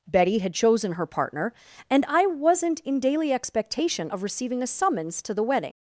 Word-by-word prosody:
Betty 190 +3 +4
had 190 -3 -4
chosen 225 +1 +3
her 165 0 -3
partner, 155 - -3 0.4
and 270 +2 +4
I 330 +5 +4
wasn't 335 -1 +2
in 275 -3 -2
daily 285 +3 +1
expectation 230 - -2
of 200 -1 -7
receiving 250 +5 -3
a - - -2
summons 250 - -1
to 215 - -6
the 210 - 0
wedding. 265 +4 -1
250 Hz, 180 wpm, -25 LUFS, 205-295 Hz, 0.4 s, Betty